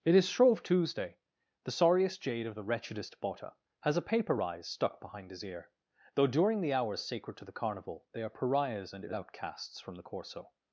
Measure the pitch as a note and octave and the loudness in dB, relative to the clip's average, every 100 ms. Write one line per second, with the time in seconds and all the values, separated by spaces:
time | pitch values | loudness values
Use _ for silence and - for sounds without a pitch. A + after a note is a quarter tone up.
0 | - F#3 F#3 - B3+ G#3+ - F3+ E3 - | 8 6 6 6 6 6 4 2 2 -2
1 | F2+ - _ _ _ _ - - E3+ F#3 | -6 -8 _ _ _ _ -8 4 6 6
2 | F#3 - C3+ A#2 A2+ G#2+ G2+ A#2 - G#2+ | 2 -2 -4 -2 -4 -6 -2 -2 -2 -8
3 | G2 - G2+ - - _ _ _ D3+ D3 | -8 -6 -6 -6 -12 _ _ _ 0 0
4 | - A#3 A#3 A#2+ F2+ E2+ - - B2+ - | 0 -2 2 0 0 -4 -10 -2 -2 -2
5 | - G#2 F#2 F#2 G2 F2 - _ _ _ | -14 -12 -12 -10 -10 -10 -12 _ _ _
6 | - - C#3 C3+ G3+ A3 D#3+ C3+ A#2 G2 | -6 2 4 4 2 2 0 0 0 -4
7 | - A#2+ - - G2+ - A2+ G2+ - E2 | -6 -8 -8 -12 -14 -4 -4 -4 -8 -12
8 | _ - A2 - B2+ C#3 C#3 G#2+ F#2 G2 | _ -8 -8 -2 0 0 0 -4 -8 -10
9 | G2+ G#2 F2+ - E2 D#2 - - - F2 | -6 -8 -8 -10 -10 -10 -14 -12 -14 -14
10 | - G2 - F2 F2+ _ _ | -10 -10 -10 -14 -16 _ _